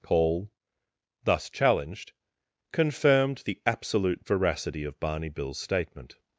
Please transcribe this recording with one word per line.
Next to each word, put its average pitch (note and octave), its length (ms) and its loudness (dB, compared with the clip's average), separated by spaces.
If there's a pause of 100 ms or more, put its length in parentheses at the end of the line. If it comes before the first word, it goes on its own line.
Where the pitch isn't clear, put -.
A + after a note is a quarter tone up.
Paul, E2+ 480 0 (760)
thus F#2 240 0
challenged, F#2+ 640 0 (580)
confirmed C#3 720 2
the - 220 -4
absolute G2+ 600 0
veracity E2+ 580 0
of D2 160 -8
Barney D#2 300 -4
Bill's C#2+ 300 -6
statement. E2 600 -4 (180)